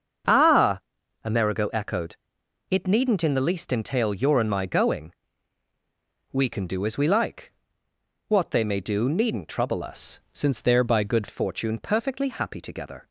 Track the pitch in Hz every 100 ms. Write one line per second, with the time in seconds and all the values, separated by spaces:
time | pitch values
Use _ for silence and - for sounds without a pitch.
0 | _ _ - 233 320 262 120 95 _ _
1 | _ _ 117 117 107 104 104 113 - 95
2 | 85 - _ _ _ _ _ 185 180 214
3 | 254 202 156 135 135 185 - 117 104 131
4 | 110 98 135 139 110 101 95 170 233 95
5 | 80 _ _ _ _ _ _ _ _ _
6 | _ _ _ 135 135 - 90 92 104 -
7 | 147 208 185 - - _ _ _ _ _
8 | _ _ _ 208 - 123 107 101 98 104
9 | 123 170 240 117 80 - 127 98 69 -
10 | - - _ - 143 131 - 123 120 113
11 | 104 117 107 - 101 - 113 110 - 214
12 | 269 262 277 - 98 85 - 82 71 67
13 | -